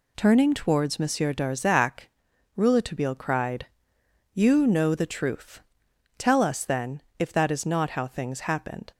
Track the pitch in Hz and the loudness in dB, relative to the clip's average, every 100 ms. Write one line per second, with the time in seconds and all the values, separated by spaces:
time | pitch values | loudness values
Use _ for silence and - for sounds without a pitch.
0 | _ - 214 233 285 285 - 147 147 - | _ 0 4 6 4 2 0 0 0 -2
1 | 151 - 147 143 135 131 196 160 123 - | -4 -2 -4 -2 -4 -2 2 2 2 -4
2 | - _ _ _ _ - 220 247 - 151 | -20 _ _ _ _ 0 2 2 0 -4
3 | 139 131 - 131 123 127 - _ _ _ | -4 -4 -2 -2 -2 -6 -12 _ _ _
4 | _ _ _ - 220 294 277 165 156 156 | _ _ _ 2 4 4 4 2 2 0
5 | 165 - 139 - - - _ _ _ _ | -4 -4 -4 -6 -14 -20 _ _ _ _
6 | _ _ 247 269 175 127 - 131 123 143 | _ _ 0 2 2 -2 -4 -4 -4 -10
7 | _ _ 165 165 156 147 160 165 151 - | _ _ -4 0 0 -2 -2 -2 -2 -4
8 | 131 - 127 135 - 156 - - - | -8 -8 -8 -8 -6 -6 -6 -14 -14